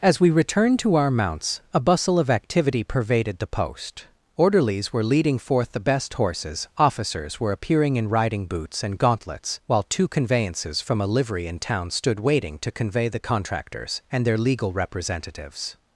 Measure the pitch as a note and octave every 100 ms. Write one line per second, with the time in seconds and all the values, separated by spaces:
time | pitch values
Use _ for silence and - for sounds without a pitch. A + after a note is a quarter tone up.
0 | G3 - F3+ D#3+ D#3 G3+ A#3 B3+ A#3 D#3+
1 | C#3+ B2 G2 D#2 - - _ - B2+ F3
2 | - F3+ C3+ A2+ _ F3 C#3 B2 G#2 C3+
3 | A2 A#2+ A2 F#2 G#2 - D2+ - - -
4 | - _ _ - F3+ G3+ A#2 G2 G2 A#2+
5 | A2 C#3+ D#3 C3 - C3 A#2 A#2 G2 C3+
6 | - - G2+ E2 - D#2 - - D3 -
7 | G#2+ E2+ D2+ - A2 G2 - D#3+ D3 B2+
8 | G#2+ A2+ A2+ G#2 F2+ F2 D2+ - G#2 G2
9 | B2+ A2+ - C#2+ - - - A2+ - -
10 | F#3 - A#2 B2 G2+ E2+ D#2+ D2 - A2
11 | G2+ A#2 A#2 F#2 E2+ E2+ - G#2 F2 -
12 | C3+ G#2 A#2 D3 E2 D2+ - - A2 A2+
13 | A#2 G#2 - A2+ F2+ D#2+ - A1+ - -
14 | _ C3 A#2+ A2 A#2+ B2+ G#2 F2+ F#2 F#2
15 | E2+ E2+ - - C#2+ - - - _